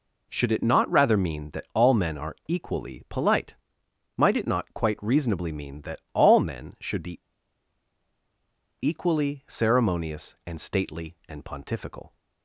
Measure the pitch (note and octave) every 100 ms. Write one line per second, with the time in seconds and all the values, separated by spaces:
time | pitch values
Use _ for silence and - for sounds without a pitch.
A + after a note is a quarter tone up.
0 | _ _ _ - A#2 A2 A2+ D3 A3+ E3+
1 | C3+ G#2+ F2+ D2+ D2+ D#2 - - B2 A#2+
2 | E2 D2+ C#2+ - - F3 - F3+ A#1 B1
3 | - - E3 G#3+ - _ _ _ _ _
4 | _ - D3+ A#3 D3+ F2+ - - A2 G#2+
5 | G#2+ C#3 C3 F2+ E2+ D2+ C#2+ C#2+ D#2+ D#2+
6 | _ G2+ D#3 - E2+ B1+ D2 - - G2
7 | F2 E2+ _ _ _ _ _ _ _ _
8 | _ _ _ _ _ _ _ _ C3+ E3
9 | F3+ D#3 C#3+ C#3+ _ - A2 B2 A2 F2
10 | D#2+ D2+ - - - E2 - G2 F#2 E2
11 | E2 - - D2+ - C#2+ - A2+ E2 -
12 | - _ _ _